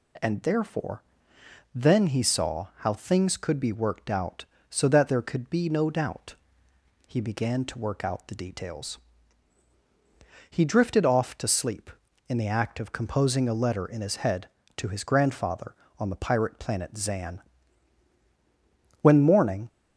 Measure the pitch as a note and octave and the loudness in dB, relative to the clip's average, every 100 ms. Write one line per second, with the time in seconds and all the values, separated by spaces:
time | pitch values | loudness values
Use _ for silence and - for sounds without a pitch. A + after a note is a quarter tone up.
0 | _ - A2+ G#2 D#3 A3+ G#3+ - - - | _ -4 -2 0 0 -2 -2 -6 -6 -10
1 | _ _ _ _ - - _ B2 C3 G#3 | _ _ _ _ -20 -20 _ 2 4 6
2 | F#3 C3 A2+ - D#2+ D#2 F#2 - A2 G2+ | 4 2 0 0 -2 -4 -10 -4 -4 -4
3 | - F#3 F#3+ - - D3 B2 G#2+ A2 - | 0 2 2 0 -2 -2 -2 -2 -2 -4
4 | - G2 F2 - - _ _ - C#3 D3 | -4 -4 -4 -8 -20 _ _ -2 4 4
5 | C#3 B2+ - C3 B2 E3+ E3+ D#3 D#3 D#3+ | 4 0 -2 -8 -4 -4 0 0 0 -2
6 | C#3 - - - _ _ _ _ _ _ | -4 -6 -18 -20 _ _ _ _ _ _
7 | _ B2+ A2 G#2+ A2+ B2+ B2+ A#2+ G#2+ G2+ | _ -6 -4 -4 -2 -2 -4 -6 -6 -4
8 | G2 F#2 - G#2 F2+ - F2+ D2+ - - | -6 -6 -10 -12 -12 -10 -10 -10 -12 -14
9 | _ _ _ _ _ _ _ _ _ _ | _ _ _ _ _ _ _ _ _ _
10 | _ _ - - - - D#3 A3+ A#3+ A3+ | _ _ -20 -20 -8 0 4 4 4 4
11 | C#3 B2+ A#2+ - B2+ - B2+ G2 - - | 4 4 2 -6 -2 0 -2 -6 -14 -20
12 | _ _ _ B2 G#2+ A2 A#2 - A2 - | _ _ _ -2 0 0 -2 -4 -10 -6
13 | A2 C3+ C#3 C3 B2 A2+ A#2+ G#2 - A2+ | -2 0 0 0 -2 0 -2 -2 -6 -8
14 | G2+ - A#2+ F#2+ - _ _ - G#2 G2+ | -8 -4 -2 -2 -8 _ _ -10 -8 -8
15 | - C3+ C#3 C3 F#2 E2+ - _ _ _ | 0 2 2 -2 -6 -6 -12 _ _ _
16 | G2+ F#2 - A#2+ A2 _ - G2+ F2 A2 | -6 -6 -2 0 0 _ -6 -6 -6 -8
17 | G#2 F#2+ E2+ F2 _ _ _ _ _ _ | -6 -6 -8 -12 _ _ _ _ _ _
18 | _ _ _ _ _ _ _ _ _ _ | _ _ _ _ _ _ _ _ _ _
19 | D3+ D3 D3 G3+ A#2+ G2 A#2 _ _ | 8 8 8 6 4 -2 -10 _ _